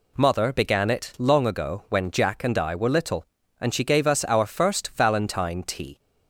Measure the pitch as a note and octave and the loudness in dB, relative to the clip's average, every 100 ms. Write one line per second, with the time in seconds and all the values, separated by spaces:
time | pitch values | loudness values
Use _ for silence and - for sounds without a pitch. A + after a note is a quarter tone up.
0 | _ - C#3 A2+ A#2 C3 G2+ G2+ G#2 B2 | _ 2 2 2 0 0 2 2 2 -2
1 | - - B2+ D3 A#2+ F2 D2 F#2+ _ G2+ | -6 -4 4 4 4 -2 -4 -6 _ -2
2 | F#2 - G2 G#2 B2 G2+ D#2 F2 A#2 D#3 | 0 0 0 0 -2 -2 -2 -2 0 0
3 | - E2+ - _ _ _ B2 - B2 D3+ | -2 -6 -6 _ _ _ -4 -2 2 2
4 | D3 C#3+ - A2 G#2 - F3+ G3 - - | 2 0 2 0 0 0 0 0 -8 0
5 | A#2 G#2+ G#2 - F2 F2 - - C#2 C#2+ | 2 2 -2 -4 -4 -4 -8 -10 -12 -14
6 | _ _ | _ _